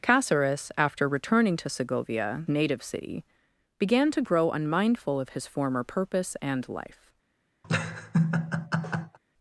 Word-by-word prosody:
Caceres, 145 Hz, -, +3 dB
after 145 Hz, -1 st, +3 dB
returning 180 Hz, -, +3 dB
to 150 Hz, -, -6 dB
Segovia, 125 Hz, +2 st, -3 dB
native 145 Hz, -4 st, +1 dB
city, -, -, -8 dB, 0.5 s
began 245 Hz, +9 st, +4 dB
to 305 Hz, -, +1 dB
grow 170 Hz, -8 st, +3 dB
unmindful 155 Hz, +1 st, +1 dB
of 130 Hz, -1 st, -5 dB
his 140 Hz, -, -7 dB
former 135 Hz, -4 st, -1 dB
purpose 190 Hz, +5 st, -2 dB
and 135 Hz, -3 st, -3 dB
life. -, -, -12 dB
150 Hz, 110 wpm, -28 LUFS, 140-190 Hz, 0.5 s, began